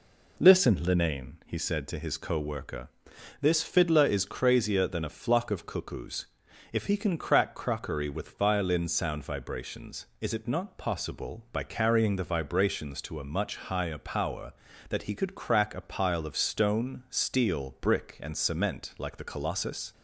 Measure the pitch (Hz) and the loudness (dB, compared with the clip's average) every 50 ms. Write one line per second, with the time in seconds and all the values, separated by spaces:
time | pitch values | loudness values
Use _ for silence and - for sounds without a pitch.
0 | _ _ _ _ _ _ _ - 143 180 185 180 - 127 98 76 85 90 90 87 | _ _ _ _ _ _ _ 8 10 10 10 10 6 4 4 4 4 4 4 4
1 | 85 80 73 67 65 67 73 - - - - 80 - - 85 76 71 - - 78 | 4 2 0 -4 -8 -10 -14 -18 -10 -8 -6 -6 -2 -2 -2 -2 -2 -4 -8 -6
2 | 78 80 - - - - 87 78 73 73 73 71 69 - - 62 64 - _ _ | -4 -6 -6 -6 -4 -2 -2 -2 0 -2 -4 -6 -6 -8 -10 -10 -10 -12 _ _
3 | _ - - - - - - - 139 151 165 - - - - 185 175 175 165 156 | _ -20 -20 -20 -20 -20 -12 0 2 2 2 2 -2 2 4 4 4 6 6 6
4 | 143 - 104 98 - - - - 123 127 127 123 101 107 101 95 92 82 - 85 | 6 6 4 0 0 -4 -4 2 4 4 4 4 4 2 2 2 2 2 0 -2
5 | 80 78 - - - 117 117 113 - - 104 90 - - - 82 - - - 65 | -4 -4 -6 -6 0 2 2 2 2 0 -6 -6 -6 -6 -6 -6 -6 -6 -10 -10
6 | 57 52 - - - _ _ _ _ _ - - - - - 110 - - 202 208 | -8 -8 -10 -10 -10 _ _ _ _ _ -20 -20 -18 -6 -6 -4 0 0 -2 0
7 | - 202 175 - - - 147 131 113 - - - - 127 113 110 - - 82 76 | 2 0 -2 -2 2 4 4 4 4 2 -6 -8 -4 -4 -4 -4 -4 -4 -2 -2
8 | 73 73 71 78 - - - _ 101 104 107 104 98 90 90 87 85 82 - - | -2 -2 -4 -6 -8 -8 -4 _ 2 2 2 2 2 2 2 0 0 -2 -2 -2
9 | 92 82 76 76 71 - 73 71 67 - 67 62 - - - - 57 55 - - | -2 -2 -4 -4 -6 -6 -6 -6 -6 -6 -8 -8 -8 -10 -12 -12 -12 -12 -12 -14
10 | - _ _ _ 113 104 113 107 - 117 131 170 196 214 _ - - 117 98 - | -16 _ _ _ -4 -4 -4 -4 -2 -2 -2 -2 -4 -6 _ -6 -4 -4 -2 -2
11 | - - 69 - 65 62 76 117 - _ - 73 69 - - - 113 113 117 113 | -4 -8 -8 -6 -8 -8 -8 -10 -14 _ -6 -6 -6 -6 -4 0 2 2 4 4
12 | 113 104 101 92 87 - 87 82 80 73 85 90 101 98 - - 80 71 69 - | 4 2 2 0 0 0 0 -2 -2 0 2 2 2 2 0 -4 -6 -8 -8 -10
13 | - - 80 76 69 69 76 92 104 - - - - - 92 92 90 82 78 76 | -10 -8 -8 -8 -6 -2 -2 -2 -2 -2 -6 -12 -6 -4 -2 -2 0 -2 -4 -6
14 | _ - - 107 95 80 62 50 52 60 - _ - - - - - - - - | _ -6 -2 -2 -2 -2 -2 -6 -10 -12 -14 _ -20 -20 -20 -20 -8 -4 -4 -4
15 | - - 104 - 196 180 - - - - 120 107 104 - - 98 - - - - | -2 -4 -2 -2 -4 -4 -4 -12 -2 2 4 4 4 2 -4 -12 -12 -10 -2 0
16 | 98 92 87 82 78 76 - - - - - - 107 104 104 110 120 131 135 131 | 2 2 2 0 -2 -4 -4 -2 -4 -4 2 2 2 4 4 0 -2 -4 -8 -12
17 | - _ - - - - - 131 123 104 82 71 67 67 67 _ - 104 110 - | -14 _ -6 -4 -4 0 2 2 2 2 2 0 -2 -8 -10 _ 2 2 2 2
18 | - - - - - 78 80 - - - 82 82 98 98 71 - - - - - | 0 -8 -14 -10 -8 -8 -6 -4 -2 -2 0 0 0 -2 -2 -6 -12 -16 -8 -8
19 | 73 71 - - 76 - - 73 71 78 87 - - - - - - - _ _ | -8 -8 -6 -8 -12 -8 -6 -4 -2 -2 -2 -2 -4 -6 -6 -8 -12 -12 _ _